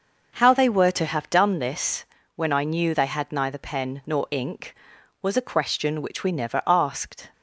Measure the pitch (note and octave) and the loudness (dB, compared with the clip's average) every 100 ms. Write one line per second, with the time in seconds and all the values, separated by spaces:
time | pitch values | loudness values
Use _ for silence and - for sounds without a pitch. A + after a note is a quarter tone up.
0 | _ _ _ - B3 C4 C4 G3 F3+ - | _ _ _ 4 4 6 4 4 4 2
1 | D#3+ D#3+ - F3 G#3 F3 B2+ D#3 - - | -2 -2 2 2 4 2 -2 -4 -6 -6
2 | - _ _ - D#3 C#3+ D3+ E3 E3+ D#3 | -10 _ _ -6 0 0 0 0 0 0
3 | C3+ D3 C#3+ D3 C3+ C#3 - C#3+ C3 C3+ | 0 -2 -4 -2 -4 -6 -8 -6 -4 -8
4 | - D3+ - C#3 B2+ - - - - - | -4 -4 -2 -4 -4 -8 -16 -20 -20 -20
5 | _ _ F#3+ A3 B3 D#3+ D3 - D3+ D#3 | _ _ -2 -2 0 -2 -2 -4 -2 -2
6 | C#3+ - F#3 E3 A2+ C3+ - F3+ C#3+ - | -6 -4 -4 -2 -2 -2 2 2 2 -4
7 | - - - _ | -12 -16 -20 _